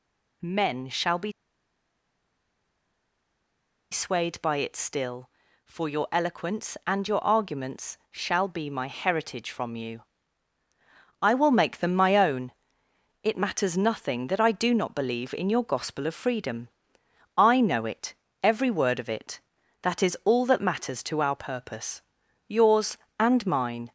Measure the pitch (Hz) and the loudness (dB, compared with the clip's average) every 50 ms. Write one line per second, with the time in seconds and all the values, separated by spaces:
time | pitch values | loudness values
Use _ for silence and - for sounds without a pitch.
0 | _ _ _ _ _ _ _ _ - 170 185 208 202 170 123 127 131 135 - - | _ _ _ _ _ _ _ _ -10 -4 -2 0 0 0 -2 -6 -8 -8 -6 -2
1 | - 190 175 180 180 214 - _ _ _ _ _ _ _ _ _ _ _ _ _ | 0 0 0 0 -4 -8 -10 _ _ _ _ _ _ _ _ _ _ _ _ _
2 | _ _ _ _ _ _ _ _ _ _ _ _ _ _ _ _ _ _ _ _ | _ _ _ _ _ _ _ _ _ _ _ _ _ _ _ _ _ _ _ _
3 | _ _ _ _ _ _ _ _ _ _ _ _ _ _ _ _ _ _ - - | _ _ _ _ _ _ _ _ _ _ _ _ _ _ _ _ _ _ -8 -8
4 | - - 190 175 170 170 165 - - 160 147 143 135 - - - - - - 147 | -4 0 0 0 0 -2 -4 -4 -2 -2 0 0 -2 -4 -4 -8 -8 -4 -4 -4
5 | 131 123 123 123 123 _ _ _ _ _ _ _ _ _ - - 165 151 143 151 | -4 -4 -6 -10 -14 _ _ _ _ _ _ _ _ _ -6 -4 -4 -2 -2 -2
6 | 147 - - 139 160 175 _ - - 170 208 208 - - - - _ - 196 196 | -2 0 0 0 0 -2 _ -6 -6 -6 -4 -6 -6 -10 -12 -8 _ -2 -2 -2
7 | 196 208 208 - - 190 214 226 208 185 151 139 131 131 131 - - - - _ | 0 0 -2 0 2 2 2 2 0 -2 -6 -6 -6 -8 -8 -10 -10 -12 -12 _
8 | _ _ - - - - 180 175 196 190 170 170 151 143 139 131 127 135 - - | _ _ -14 -10 -4 0 0 0 0 0 -4 -8 -8 -6 -6 -6 -6 -6 -8 -2
9 | - 185 175 160 - - - 117 110 - - - 127 117 117 113 113 113 113 113 | -2 0 0 0 -4 -6 -12 -10 -12 -10 -6 -6 -6 -6 -6 -8 -8 -10 -10 -12
10 | _ _ _ _ _ _ _ _ _ _ _ _ _ _ _ _ _ _ _ - | _ _ _ _ _ _ _ _ _ _ _ _ _ _ _ _ _ _ _ -20
11 | _ _ _ _ - 202 240 262 294 302 262 208 165 131 - - - 175 180 185 | _ _ _ _ 2 2 4 4 4 6 6 6 4 2 0 -2 -2 0 2 4
12 | 190 185 196 208 196 160 135 127 127 127 _ _ _ _ _ _ _ _ _ _ | 4 6 6 6 6 4 2 -2 -6 -10 _ _ _ _ _ _ _ _ _ _
13 | _ _ _ _ - 208 - - 196 190 - - 208 185 165 185 202 226 220 - | _ _ _ _ -4 -4 0 0 -2 -2 -2 -2 -2 0 0 2 2 2 0 0
14 | - 151 127 120 127 131 185 202 220 226 214 - - 240 240 220 156 - - 147 | -4 -4 -4 -4 -2 -2 0 2 2 2 2 2 2 2 4 2 2 0 -2 -4
15 | 135 123 123 120 123 - - - 180 196 220 240 233 - 139 123 - - - - | -2 -2 -2 -4 -4 -6 -6 -4 -2 0 0 0 0 0 -2 -2 -2 -8 -8 -6
16 | 139 156 160 - - 247 247 220 - 135 117 117 120 - _ _ _ _ _ _ | -6 -6 -6 -2 -2 -2 -2 -2 -4 -6 -6 -6 -10 -14 _ _ _ _ _ _
17 | _ _ _ _ _ _ _ - 196 226 247 262 240 185 135 113 110 113 - _ | _ _ _ _ _ _ _ 4 6 6 6 6 4 4 2 0 0 -4 -6 _
18 | - - - _ _ _ _ _ - 208 226 220 269 254 214 165 135 127 123 123 | -12 -14 -14 _ _ _ _ _ 2 2 2 4 0 0 2 2 2 2 2 0
19 | 113 - 113 - - - - - _ _ _ _ _ _ _ _ - 180 175 - | -2 -4 -6 -6 -6 -12 -16 -16 _ _ _ _ _ _ _ _ -4 -4 0 2
20 | 190 180 - - _ 202 233 247 254 240 254 - 202 196 160 - - - 131 - | 0 0 0 0 _ 4 4 4 4 2 2 2 2 -2 -2 -2 -6 -8 -8 -8
21 | - - 160 151 151 143 143 _ - - 131 123 _ - 110 110 - - - - | -6 -4 -2 0 0 0 -2 _ -6 -8 -8 -8 _ -12 -12 -10 -10 -12 -12 -12
22 | _ _ _ _ _ _ _ _ _ _ 208 220 226 220 214 214 208 - - _ | _ _ _ _ _ _ _ _ _ _ 4 6 6 8 6 4 2 -2 -8 _
23 | _ _ _ - 220 240 254 247 202 196 156 131 127 120 120 120 117 117 | _ _ _ 0 2 4 4 2 2 0 0 0 0 -2 -4 -8 -10 -10